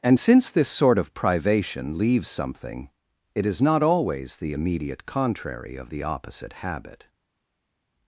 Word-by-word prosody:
And 125 0 +6
since 245 - +6
this 155 -8 +2
sort - - +4
of - - -2
privation 85 -6 -1
leaves 115 +4 +1
something, 65 0 -8 0.5
it 105 - -1
is 105 +3 -2
not 155 +2 +4
always 150 - 0
the 75 -2 -6
immediate 75 -3 -5
contrary 120 - -4
of 65 -2 -14
the 75 -1 -8
opposite 75 -2 -9
habit. - - -10
90 Hz, 140 wpm, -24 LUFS, -, 0.5 s, And